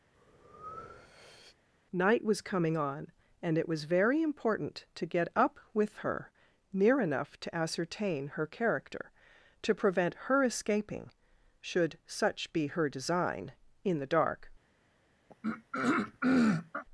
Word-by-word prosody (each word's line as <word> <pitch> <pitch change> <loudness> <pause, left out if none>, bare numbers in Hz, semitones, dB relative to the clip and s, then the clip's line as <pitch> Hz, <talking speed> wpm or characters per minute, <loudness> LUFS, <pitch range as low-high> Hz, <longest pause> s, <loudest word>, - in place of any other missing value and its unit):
Night 190 +5 +4
was 215 -2 +2
coming 165 -4 0
on, 145 +2 -3 0.3
and 165 -3 0
it 165 - 0
was 160 -2 -3
very 205 - +4
important 250 -9 -2
to 180 - -5
get 170 0 0
up 255 +6 +4
with 210 -1 0
her, - - -4 0.4
near 220 +8 +6
enough 145 - -2
to - - -8
ascertain 165 -2 -2
her 155 0 -4
character, 230 +7 -2 0.5
to 220 - +3
prevent 185 -5 +2
her 270 +1 +5
escaping, 215 -3 -1 0.5
should 170 -3 0
such 210 -3 -1
be 160 -4 0
her 150 +1 0
design, 165 +7 -2 0.3
in 180 -7 +1
the 135 - -6
dark. 160 0 +1
180 Hz, 115 wpm, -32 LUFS, 160-210 Hz, 0.5 s, near